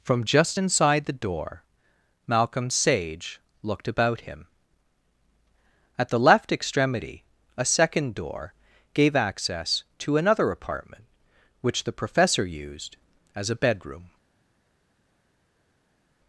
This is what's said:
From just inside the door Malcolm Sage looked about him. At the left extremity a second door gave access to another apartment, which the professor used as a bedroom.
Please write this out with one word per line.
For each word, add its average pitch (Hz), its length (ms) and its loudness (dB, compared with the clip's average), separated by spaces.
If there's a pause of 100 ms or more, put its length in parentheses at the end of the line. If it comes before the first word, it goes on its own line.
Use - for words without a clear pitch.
From 120 240 0
just 143 340 2
inside 151 500 2
the 151 80 -6
door 87 500 -6 (640)
Malcolm 120 420 0
Sage 87 720 -2 (220)
looked 104 240 -6
about 120 340 0
him. 80 240 -14 (1500)
At 123 120 -2
the 117 100 2
left 160 320 6
extremity - 720 -4 (340)
a 127 80 -2
second 156 480 2
door 78 400 -10 (400)
gave 147 220 4
access 95 680 -2 (160)
to 147 180 0
another 170 340 2
apartment, - 540 -10 (560)
which - 220 -2
the - 100 -4
professor 123 520 2
used 73 520 -12 (380)
as 104 140 -6
a 113 60 0
bedroom. 90 560 -2 (2250)